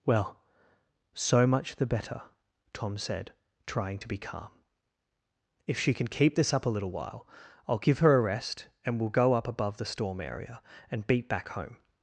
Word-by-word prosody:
"Well, -, -, +1 dB, 0.7 s
so 125 Hz, 0 st, +5 dB
much 130 Hz, +1 st, +1 dB
the 135 Hz, -, 0 dB
better," 120 Hz, -4 st, -4 dB, 0.5 s
Tom 100 Hz, -1 st, -5 dB
said, 105 Hz, -, -5 dB, 0.4 s
trying 95 Hz, +1 st, -4 dB
to 110 Hz, +3 st, -12 dB
be 105 Hz, -4 st, -5 dB
calm. -, -, -11 dB, 1.2 s
"If -, -, -2 dB
she 135 Hz, -, +3 dB
can 120 Hz, +1 st, -2 dB
keep 145 Hz, +5 st, +4 dB
this 160 Hz, -3 st, +3 dB
up 135 Hz, -, +1 dB
a -, -, +2 dB
little 100 Hz, -5 st, -2 dB
while -, -, -9 dB, 0.4 s
I'll -, -, 0 dB
give 145 Hz, -, +3 dB
her 160 Hz, -4 st, +9 dB
a 130 Hz, -, +7 dB
rest 105 Hz, -4 st, -3 dB, 0.2 s
and 120 Hz, -2 st, -1 dB
we'll 110 Hz, -1 st, -1 dB
go 125 Hz, +1 st, +5 dB
up 115 Hz, 0 st, -1 dB
above 105 Hz, -3 st, -3 dB
the -, -, -6 dB
storm 95 Hz, -5 st, -4 dB
area, 65 Hz, -6 st, -9 dB, 0.3 s
and 105 Hz, -1 st, -5 dB
beat 125 Hz, -1 st, +2 dB
back -, -, -3 dB
home." -, -, -9 dB
120 Hz, 185 wpm, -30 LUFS, 105-130 Hz, 1.2 s, her